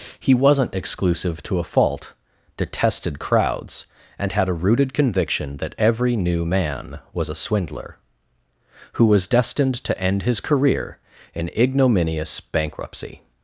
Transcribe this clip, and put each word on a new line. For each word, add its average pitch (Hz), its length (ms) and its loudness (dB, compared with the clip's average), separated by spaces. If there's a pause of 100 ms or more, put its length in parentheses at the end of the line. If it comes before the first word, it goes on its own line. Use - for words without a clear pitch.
(180)
He - 140 4
wasn't 135 420 4
exclusive 87 680 -2
to 92 160 -2
a 87 40 -2
fault, 78 500 0 (440)
detested 90 640 -2
crowds, 69 680 -2 (320)
and 98 140 -4
had 95 180 0
a 90 40 0
rooted 113 400 2
conviction 87 640 -2
that 78 200 -6
every 117 380 2
new 87 300 0
man 73 540 -2 (140)
was 82 160 -2
a 80 60 -4
swindler, 78 640 -4 (960)
who 120 120 4
was 104 220 4
destined 127 500 0
to - 240 -4
end 95 240 0
his 117 160 0
career 127 580 0 (360)
in 85 240 -4
ignominious 110 840 2
bankruptcy. - 840 -6 (220)